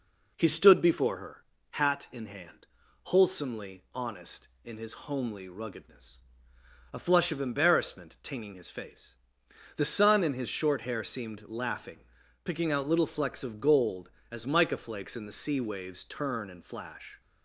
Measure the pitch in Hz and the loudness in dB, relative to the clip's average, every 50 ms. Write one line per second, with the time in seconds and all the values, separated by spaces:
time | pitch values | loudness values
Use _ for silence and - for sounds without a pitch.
0 | _ _ _ _ _ _ _ - - 156 - - - 202 185 156 147 175 160 - | _ _ _ _ _ _ _ 2 4 4 4 10 10 10 10 10 6 2 4 4
1 | 139 113 98 92 98 80 71 - _ _ _ _ _ _ - - 147 143 143 143 | 0 0 0 -2 -10 -12 -14 -16 _ _ _ _ _ _ -2 0 2 2 2 -2
2 | - - - 120 110 104 107 98 87 82 - _ - _ _ _ _ _ _ _ | -8 -12 -10 -10 -10 -10 -10 -12 -14 -16 -20 _ -20 _ _ _ _ _ _ _
3 | _ - - 185 190 - - - 147 131 117 107 101 95 95 92 _ _ - 127 | _ 2 4 6 6 6 4 0 0 -4 -6 -6 -8 -10 -12 -16 _ _ -6 -4
4 | 123 117 104 90 87 - - - - - _ _ _ 120 113 107 113 110 - - | -4 -4 -6 -8 -10 -10 -12 -12 -14 -18 _ _ _ -12 -10 -10 -8 -10 -10 -12
5 | - - 143 139 127 117 104 98 95 92 87 98 110 107 90 95 - - - - | -8 -6 -4 -2 -2 -4 -4 -6 -10 -10 -8 -8 -8 -8 -8 -12 -16 -18 -20 -14
6 | - - - - - - - _ - - - - - - - - - - - 127 | -14 -14 -14 -14 -20 -20 -20 _ -20 -20 -20 -20 -20 -20 -20 -20 -18 -12 -12 -8
7 | - 170 180 175 165 - 156 135 139 127 117 135 156 175 170 139 117 - - 95 | 0 4 4 4 4 2 0 0 -4 -4 -2 2 4 4 4 4 2 -2 -6 -8
8 | 87 80 - _ - - 143 123 107 104 98 92 87 - - - 98 78 - - | -16 -16 -18 _ -8 -8 -6 -6 -8 -10 -12 -12 -12 -10 -10 -10 -12 -12 -14 -18
9 | - - - _ _ _ _ _ _ _ - - - - - - 147 - - - | -18 -20 -20 _ _ _ _ _ _ _ -20 -20 -20 -14 -4 0 2 4 6 6
10 | 208 208 214 202 180 151 131 123 123 110 - - 156 151 143 131 - 123 120 113 | 6 6 6 4 2 0 -2 -4 -4 -4 -2 0 2 0 0 0 -2 -4 -4 -4
11 | 101 - - 131 117 110 110 101 107 - 110 117 123 120 107 - - - 82 - | -2 -4 -4 -4 -6 -8 -8 -12 -12 -10 -6 -4 -4 -4 -4 -6 -8 -14 -16 -16
12 | - _ _ _ _ _ _ _ _ - 160 165 170 160 147 139 135 143 165 165 | -20 _ _ _ _ _ _ _ _ -6 -4 -2 0 0 0 0 2 2 2 2
13 | 165 - - - 143 131 - - - 120 110 107 120 147 151 139 120 110 95 92 | 2 0 0 -4 -4 -2 -4 -6 -8 -8 -8 0 4 6 6 6 4 2 -2 -6
14 | 90 - _ _ _ _ 123 113 113 131 151 170 175 - 143 120 - 120 110 101 | -12 -16 _ _ _ _ -8 -6 -4 2 4 4 4 4 0 -6 -4 -8 -8 -8
15 | 95 - - 117 104 104 - - - 151 147 135 123 107 101 95 92 92 90 - | -6 -6 -8 -8 -6 -4 -2 -2 0 0 0 -2 -2 -4 -4 -6 -8 -10 -10 -12
16 | - _ - - 147 139 123 113 104 98 92 87 - - 120 110 92 82 78 - | -12 _ -6 -6 -4 -2 -2 -4 -6 -8 -10 -14 -12 -12 -10 -10 -10 -12 -14 -16
17 | - - - - _ _ _ _ | -16 -18 -18 -20 _ _ _ _